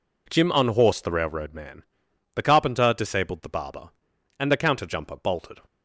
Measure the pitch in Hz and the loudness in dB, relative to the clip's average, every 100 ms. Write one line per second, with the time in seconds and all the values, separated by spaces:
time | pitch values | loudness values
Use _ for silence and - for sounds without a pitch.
0 | _ _ _ - 175 147 123 107 113 - | _ _ _ 0 2 2 2 4 4 4
1 | - 85 80 78 76 80 76 76 _ _ | -4 -2 -4 -6 -10 -12 -16 -18 _ _
2 | _ _ _ - 123 151 143 123 120 113 | _ _ _ -6 4 4 4 2 2 2
3 | 110 98 90 87 - 82 69 73 - _ | -2 -2 -4 -6 -8 -8 -8 -12 -18 _
4 | _ _ _ _ 139 139 160 135 90 80 | _ _ _ _ -2 0 0 -2 -4 -8
5 | - 78 101 87 - - _ _ | -8 -6 -4 -4 -8 -20 _ _